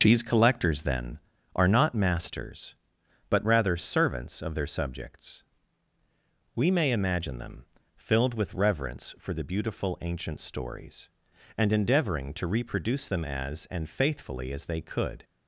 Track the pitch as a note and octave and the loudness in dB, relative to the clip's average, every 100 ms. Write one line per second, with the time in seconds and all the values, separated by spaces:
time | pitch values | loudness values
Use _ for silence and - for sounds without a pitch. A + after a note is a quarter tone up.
0 | G#2 A#2 - A2+ A#2 C3 E2+ D2 - B1+ | 6 4 4 4 4 4 0 0 -2 -2
1 | A#1+ D2 _ _ _ - F#2 A2+ D3+ A2 | -4 -10 _ _ _ 2 4 6 2 2
2 | F#2+ E2+ - - A1 - - - _ _ | 0 0 -4 -8 -10 -10 -14 -14 _ _
3 | _ _ _ G2+ G#2+ A#2 G2 F2 - D#3+ | _ _ _ 2 4 4 4 0 0 2
4 | D#3+ C2 B1+ - E2 D2+ C#2+ - C#2+ B1+ | 2 0 -6 -6 -4 -2 -2 -2 -4 -6
5 | A1+ - - - _ _ _ _ _ _ | -12 -12 -14 -14 _ _ _ _ _ _
6 | _ _ _ _ _ - D3+ F#3 D3 A#2 | _ _ _ _ _ 0 2 2 2 2
7 | F#2+ F2+ E2 B1 A1 G#1 - _ _ _ | 2 0 -2 -6 -8 -12 -18 _ _ _
8 | - A2+ B2 A#2 G2+ F2+ G#2 D#2+ C2 - | 2 4 4 0 -2 2 2 2 -4 -6
9 | - - - D#2+ D2 F#2+ G#2+ - F#2+ - | -10 -10 -6 -4 -2 -2 -2 -2 -4 -2
10 | E2+ F2 - D2 - - B1 G#1 A1 - | -4 -4 -4 -8 -8 -8 -8 -10 -12 -16
11 | - _ _ _ - - G#2+ G#2+ G2+ C#3 | -18 _ _ _ -14 0 2 4 4 2
12 | A#2+ D#2 C2+ D2 F2 A2 B2 G2 F#2 C#3 | 2 -2 -4 -4 -2 -2 -2 -4 -2 -4
13 | - F2+ D2 C#2 C2+ D#2 - E2+ D#2 - | -2 -2 -2 -4 -4 -6 -6 -6 -6 0
14 | C#3 D3 - C2 C2 C#2 - E2 - - | 0 0 -8 -6 -4 -6 -4 -6 -4 -4
15 | D#2 A1 - _ | -4 -6 -18 _